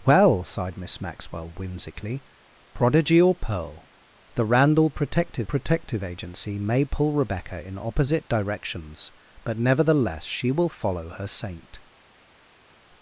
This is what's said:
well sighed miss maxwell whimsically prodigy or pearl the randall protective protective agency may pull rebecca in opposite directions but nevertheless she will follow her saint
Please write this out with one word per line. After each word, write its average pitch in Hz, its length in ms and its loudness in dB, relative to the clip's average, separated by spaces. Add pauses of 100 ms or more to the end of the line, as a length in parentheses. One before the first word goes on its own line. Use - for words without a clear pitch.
well 139 400 6
sighed 92 340 -2
miss 90 220 -4
maxwell 85 580 -8
whimsically 95 640 -6 (500)
prodigy 156 480 4
or 180 140 4
pearl 82 560 -6 (420)
the 117 120 0
randall 147 440 4
protective - 580 -2
protective 120 600 -2
agency 92 580 -4
may 117 260 0
pull 147 280 -2
rebecca 95 540 -4
in 95 100 -10
opposite 135 520 0
directions 98 800 -4 (320)
but 113 140 -4
nevertheless 131 680 2
she - 300 -2
will 165 160 0
follow 87 400 -4
her - 180 -6
saint - 540 -2 (1200)